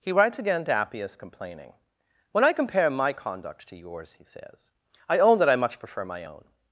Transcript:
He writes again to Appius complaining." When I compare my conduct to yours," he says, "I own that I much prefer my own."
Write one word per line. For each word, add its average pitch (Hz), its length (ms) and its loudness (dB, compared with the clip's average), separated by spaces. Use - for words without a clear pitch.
He 190 100 -6
writes 208 280 4
again 185 260 -2
to 147 60 -2
Appius 107 440 -2
complaining." 87 580 -14
When 220 120 2
I 311 100 4
compare 190 360 0
my 135 240 -2
conduct 92 540 -12
to - 80 -18
yours," 85 380 -14
he - 100 -20
says, - 480 -20
"I 170 120 0
own 220 200 8
that 160 100 6
I 131 60 6
much 123 240 -2
prefer - 260 -10
my 87 200 -10
own." 78 220 -16